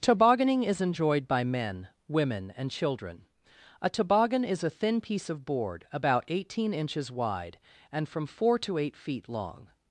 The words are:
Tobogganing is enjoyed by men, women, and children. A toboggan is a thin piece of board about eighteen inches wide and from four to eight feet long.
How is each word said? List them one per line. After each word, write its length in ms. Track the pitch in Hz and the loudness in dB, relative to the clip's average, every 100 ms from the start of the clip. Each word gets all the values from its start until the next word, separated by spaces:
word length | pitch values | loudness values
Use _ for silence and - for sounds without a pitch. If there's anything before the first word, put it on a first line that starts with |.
Tobogganing 600 | - 208 226 247 262 262 | 4 6 6 6 4 2
is 180 | 220 185 | 2 0
enjoyed 460 | 185 165 156 147 135 | 0 2 2 2 2
by 160 | 127 | 0
men, 460 | 123 127 110 92 92 _ - | 0 -2 -4 -6 -12 _ -2
women, 440 | 151 139 104 95 110 | 0 0 -2 -6 -6
and 140 | 131 | -6
children. 540 | - 156 131 92 85 - _ _ - - - | -2 -2 -2 -8 -12 -20 _ _ -20 -20 -4
A 60 | 185 | -4
toboggan 540 | - 180 202 233 254 | -2 2 4 4 0
is 200 | 247 185 | 0 -2
a 60 | 165 | -2
thin 300 | - 214 226 | -2 0 0
piece 300 | - 202 - | -2 -6 -4
of 160 | 156 | -8
board 400 | 131 135 104 85 - | -4 -2 -2 -6 -10
about 320 | 147 143 123 - | -2 2 2 0
eighteen 460 | 175 190 - 220 | -6 -4 -4 -2
inches 380 | 160 156 151 127 | -2 -4 -4 -6
wide 480 | 123 117 95 87 - _ - _ | -4 -2 -4 -8 -14 _ -20 _
and 180 | 151 151 | -6 -4
from 160 | 165 | -6
four 320 | 151 - 226 240 | -8 0 0 0
to 200 | 202 170 | -2 -2
eight 180 | 147 - | -4 -6
feet 320 | - 127 - | -8 -8 -6
long. 400 | 117 92 - - _ _ | -8 -6 -10 -20 _ _